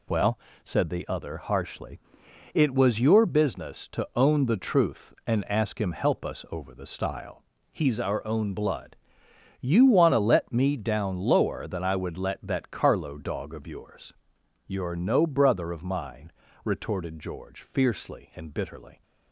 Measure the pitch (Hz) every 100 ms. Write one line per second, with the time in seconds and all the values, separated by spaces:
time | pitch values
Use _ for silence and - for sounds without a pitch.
0 | - 82 101 117 - - - 113 85 87
1 | 80 92 76 80 - 101 90 - 57 -
2 | _ _ - - - - 151 131 131 107
3 | 127 208 180 139 151 98 76 - - -
4 | 104 117 139 151 127 107 - 139 95 67
5 | - - - 110 98 104 107 - 98 80
6 | 143 135 76 - - 82 71 64 67 -
7 | 87 67 57 - _ _ _ - 147 110
8 | 98 104 107 113 107 98 104 69 67 -
9 | _ _ _ _ _ _ 123 185 269 202
10 | 170 127 104 151 - 120 139 143 101 107
11 | 98 92 101 180 98 64 78 90 92 95
12 | 92 85 95 - 95 90 - - 147 101
13 | 73 73 80 73 71 78 78 71 - -
14 | - _ _ _ _ _ - 95 87 87
15 | 90 131 160 135 139 95 85 82 92 92
16 | 71 64 78 _ _ _ 110 98 - 98
17 | 82 80 90 71 57 - - - 131 104
18 | - 65 - - 80 78 95 67 - -
19 | _ _ _